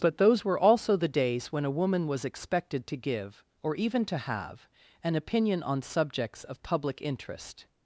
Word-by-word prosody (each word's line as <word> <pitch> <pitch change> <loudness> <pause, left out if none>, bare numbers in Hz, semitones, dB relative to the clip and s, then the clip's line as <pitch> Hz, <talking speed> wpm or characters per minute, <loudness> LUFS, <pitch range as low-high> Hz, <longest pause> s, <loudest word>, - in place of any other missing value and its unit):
But 165 -2 +3
those 215 +3 +6
were 185 -3 +1
also 215 0 +6
the 170 -2 +1
days 125 -4 0
when 150 -2 -1
a 140 - 0
woman 180 +2 +1
was 140 -2 -3
expected 140 -1 -3
to 150 - -5
give, 110 -6 -5 0.2
or 155 -1 -2
even 230 +4 +1
to 185 -4 -3
have, 120 -6 -7 0.4
an 165 -1 0
opinion 200 +3 +1
on 140 -2 -2
subjects 135 -7 -2
of 130 -1 -13
public 150 -5 -2
interest. 140 -6 -8
155 Hz, 185 wpm, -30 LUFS, 135-185 Hz, 0.4 s, those